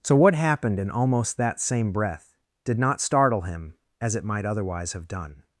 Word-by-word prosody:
So 140 Hz, -, +4 dB
what 185 Hz, +8 st, +8 dB
happened 150 Hz, -10 st, 0 dB
in 100 Hz, 0 st, -3 dB
almost 120 Hz, 0 st, 0 dB
that 120 Hz, -2 st, -1 dB
same 115 Hz, -4 st, 0 dB
breath 100 Hz, -6 st, -4 dB, 0.3 s
did 120 Hz, -1 st, -1 dB
not 130 Hz, +2 st, +1 dB
startle 135 Hz, -7 st, +3 dB
him 85 Hz, -2 st, -10 dB, 0.2 s
as 115 Hz, -1 st, -2 dB
it 115 Hz, -, -5 dB
might 105 Hz, 0 st, -4 dB
otherwise 95 Hz, -5 st, -4 dB
have 90 Hz, -4 st, -12 dB
done. 80 Hz, -7 st, -11 dB
105 Hz, 195 wpm, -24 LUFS, 95-125 Hz, 0.3 s, what